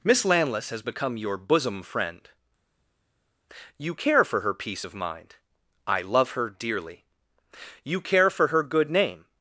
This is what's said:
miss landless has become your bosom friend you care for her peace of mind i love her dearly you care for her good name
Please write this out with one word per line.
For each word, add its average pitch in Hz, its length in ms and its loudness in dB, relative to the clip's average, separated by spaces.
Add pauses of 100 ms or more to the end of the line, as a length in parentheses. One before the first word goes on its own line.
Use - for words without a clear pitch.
miss 233 220 4
landless 156 460 2
has 113 100 -8
become 120 340 -4
your 104 220 -4
bosom 101 460 0
friend 90 440 -6 (1500)
you 165 180 -6
care 277 280 4
for 104 180 0
her 101 120 -2
peace 98 320 -8
of 90 100 -12
mind 85 420 -8 (520)
i 95 140 0
love 120 300 2
her 117 180 -4
dearly 92 560 -8 (800)
you 180 180 -4
care 190 280 4
for 165 180 2
her 160 140 2
good 151 280 0
name 135 360 -2 (160)